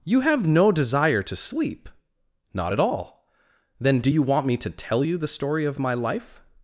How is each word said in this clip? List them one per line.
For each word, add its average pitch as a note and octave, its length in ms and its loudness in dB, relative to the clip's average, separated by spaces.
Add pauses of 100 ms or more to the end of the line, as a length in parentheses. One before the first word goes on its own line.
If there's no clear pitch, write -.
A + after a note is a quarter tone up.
"You A#3+ 180 2
have C4+ 260 0
no E3+ 240 6
desire C#3+ 500 2
to F#2+ 140 -8
sleep?" - 520 -6 (680)
"Not F2+ 180 -2
at G#2+ 80 0
all." - 480 -4 (540)
"Then C3+ 180 4
do A#2+ 100 2
you D3+ 140 4
want C3+ 240 2
me B2 140 0
to - 100 -6
tell A#2 340 -2
you D#3+ 160 0
the D3+ 120 -6
story D3+ 360 -4
of C#3+ 140 -4
my B2+ 160 -2
life?" B2 480 -6 (200)